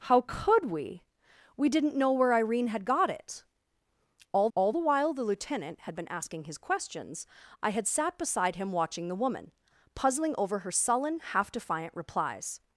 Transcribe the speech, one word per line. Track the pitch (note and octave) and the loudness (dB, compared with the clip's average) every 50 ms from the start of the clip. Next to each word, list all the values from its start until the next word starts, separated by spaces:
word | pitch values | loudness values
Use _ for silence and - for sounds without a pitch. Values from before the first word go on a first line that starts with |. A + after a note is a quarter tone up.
| - | 4
How | - B3 B3+ | 6 6 6
could | B3 - - - - G4 A4 A4+ F4+ | 6 2 -8 -2 4 6 6 6 4
we? | A3+ E3 D3+ C3 - - F3+ _ _ _ _ _ _ - - _ _ _ | 2 -4 -4 -4 -6 -10 -14 _ _ _ _ _ _ -20 -20 _ _ _
We | - C4+ D4+ | 0 0 2
didn't | A#3 D#4+ D4 D4+ - | 4 4 2 2 2
know | C#4 C4+ C4+ | 2 2 2
where | C4 B3+ B3+ B3 A#3+ | 4 4 4 6 6
Irene | A3+ A3 A3 A#3 A#3+ A#3+ | 4 4 4 2 0 0
had | A#3 G#3 A3 F#3+ | 0 -2 -4 0
got | A#3 B3+ D#4+ F#4+ - | 0 4 4 4 2
it." | - - - - - - _ _ _ _ _ _ _ _ _ _ _ _ _ _ _ _ - _ | 0 -6 -8 -16 -16 -16 _ _ _ _ _ _ _ _ _ _ _ _ _ _ _ _ -14 _
All | - G3 G3+ A3+ - | 2 2 2 4 4
all | - - G#3 | 2 2 4
the | A#3+ E4+ | 2 2
while | E4 D4+ C#4+ C#4 C#4+ D#4+ D4+ | 2 2 2 4 2 0 0
the | C4+ A#3+ | -2 -2
Lieutenant | G#3+ G3+ G3+ - - D4 A#3 D3 D3+ E3+ _ | -2 -2 -2 -2 -4 -4 -4 -4 -6 -10 _
had | - - E3+ | -12 -10 -8
been | F3 E3+ | -8 -8
asking | - F3 E3+ D#3+ - - D#3+ D3+ | -6 -6 -6 -6 -6 -8 -10 -10
his | D#3 D3+ | -10 -14
questions, | - - - F#4 G4 - - - D#3+ G#2+ - - - - _ - - - - - _ | -14 -4 -2 -2 -2 -2 -10 -10 -12 -10 -10 -12 -14 -14 _ -20 -20 -20 -20 -12 _
I | - G#3+ | -4 -2
had | F#3+ A3+ G3+ | -2 0 -2
sat | - - - D4+ F4 - | 0 0 0 0 -2 -2
beside | - - - - - F3+ F#3 F3 | -4 -6 -4 0 0 0 0 0
him | F3 G3 G3 | -2 -6 -2
watching | F#3 F3 E3 D#3+ - F3 E3+ | 0 0 0 -2 -2 -8 -6
the | F3 F3+ | -6 -4
woman, | F#3+ B3 C4 G3+ - - E3 _ _ _ _ _ _ _ _ _ | -2 -2 -2 -2 -4 -10 -14 _ _ _ _ _ _ _ _ _
puzzling | - - C4+ B3+ C#4+ D#4+ D#4 C#4+ | 0 0 2 2 2 -2 -2 0
over | - G3+ F#3 G#3 G3+ | -2 -2 -2 -2 -4
her | F3 F#3 | -4 -4
sullen, | - - - - A#3 B3+ C#4 D4+ E4 - | -2 -2 2 2 2 0 0 -2 -4 -6
half | - - - F#3+ G3+ - | -8 -2 0 0 0 0
defiant | - G3 - - E3 D#3+ D#3+ E3+ - | -6 -10 -4 -4 -4 -4 -4 -8 -8
replies. | E3+ D#3+ - - F3+ D#3+ C3+ A2 G2 - - - - _ _ _ | -10 -12 -4 -4 -2 -2 -2 -4 -8 -10 -12 -12 -12 _ _ _